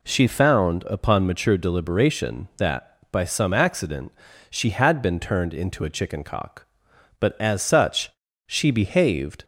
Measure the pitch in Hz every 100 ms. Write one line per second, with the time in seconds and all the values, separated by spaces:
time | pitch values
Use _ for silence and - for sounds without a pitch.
0 | - - 123 - 143 123 90 85 - 101
1 | - 101 92 90 - 98 90 87 80 87
2 | 147 - 60 58 - - 90 64 - _
3 | _ 98 92 - 98 104 170 - 85 71
4 | 69 _ - - _ - 117 98 139 160
5 | 107 87 - 95 87 80 90 - 78 -
6 | 92 76 71 - - - _ _ _ _
7 | _ _ 104 - 107 98 - 156 101 -
8 | - _ _ _ _ - 151 113 98 180
9 | 156 76 71 -